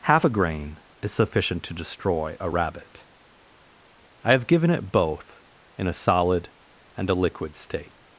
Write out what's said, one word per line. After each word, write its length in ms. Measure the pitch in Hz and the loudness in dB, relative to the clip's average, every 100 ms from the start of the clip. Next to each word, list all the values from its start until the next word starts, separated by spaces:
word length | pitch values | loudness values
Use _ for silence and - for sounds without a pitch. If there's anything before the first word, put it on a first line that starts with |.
Half 200 | - 160 | 4 4
a 60 | 160 | 4
grain 500 | 107 87 78 73 80 - - | 2 0 -2 -8 -14 -20 -10
is 100 | 104 | -4
sufficient 500 | - 107 107 - 87 | 0 0 0 -2 -4
to 100 | - | -8
destroy 640 | 80 78 - 101 85 78 - | -10 -10 -4 -2 -2 -4 -6
a 120 | 92 | -4
rabbit. 560 | 87 82 78 - - - - - _ _ - - - - - - - | -2 -2 -6 -20 -20 -20 -20 -20 _ _ -20 -20 -20 -20 -20 -20 -6
I 80 | 113 | 2
have 160 | 131 117 | 2 4
given 200 | 165 165 | 4 4
it 220 | 170 98 | 0 2
both 500 | 104 82 76 - - - - - - | 2 2 -2 -10 -20 -20 -20 -20 -4
in 80 | 92 | -4
a 60 | |
solid 580 | 85 - 90 87 90 85 - - _ - - | 0 2 2 2 0 -2 -20 -20 _ -18 -6
and 120 | 92 | -2
a 60 | |
liquid 400 | 90 90 - 78 | 0 0 -2 -10
state. 400 | - - 80 82 - - | -10 -8 -10 -10 -20 -20